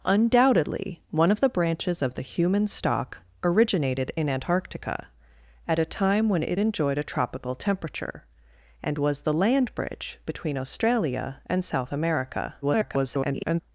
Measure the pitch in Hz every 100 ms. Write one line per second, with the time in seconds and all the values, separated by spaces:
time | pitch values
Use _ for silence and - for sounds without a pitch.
0 | - 202 226 240 269 208 147 - - 165
1 | _ 156 170 208 262 185 170 165 - 175
2 | 127 131 131 - 175 202 208 - 147 113
3 | 127 - - _ 175 180 233 180 135 131
4 | 131 - 147 131 - 180 - - - -
5 | - _ _ - - _ - 165 160 -
6 | 190 202 220 180 - 180 220 202 143 139
7 | 147 - 123 - 123 127 208 190 - -
8 | - - _ _ - _ _ _ - 147
9 | 147 143 - 151 202 269 262 - - -
10 | - - - - 160 139 131 - 220 240
11 | 160 120 131 135 - 180 - 143 123 143
12 | 165 156 131 - - - 139 185 214 139
13 | 135 139 139 135 - 165 _